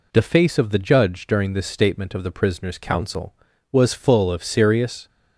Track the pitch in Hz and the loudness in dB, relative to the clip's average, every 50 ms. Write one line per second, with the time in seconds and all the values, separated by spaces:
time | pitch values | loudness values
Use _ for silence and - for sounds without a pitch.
0 | _ _ - - - - - 170 175 160 - - 123 104 101 98 95 - 147 135 | _ _ 0 0 0 4 2 2 2 4 2 -2 -2 0 -2 -4 2 2 4 4
1 | 113 92 90 - - - 107 104 98 98 95 98 95 - - - 104 101 87 - | 4 2 -2 -8 -4 -2 0 0 0 -2 -2 -4 -6 -6 -2 0 0 0 0 -4
2 | 95 92 - 95 90 92 - - - 98 90 - - 90 - - - - - 85 | -8 -8 -8 -8 -8 -8 -4 -2 -2 -2 -2 -4 -8 -10 -10 -10 -6 -4 -4 -4
3 | 113 - - 85 85 82 _ _ _ _ _ _ _ _ - 131 127 120 - - | -4 -6 -8 -10 -10 -10 _ _ _ _ _ _ _ _ 2 2 2 2 0 -2
4 | - - 123 107 98 90 87 85 - - - 120 110 107 110 117 123 120 - - | 2 2 4 4 2 0 -2 -6 -8 -4 0 2 2 4 2 0 -2 -4 -8 -14
5 | - _ _ _ _ _ _ | -20 _ _ _ _ _ _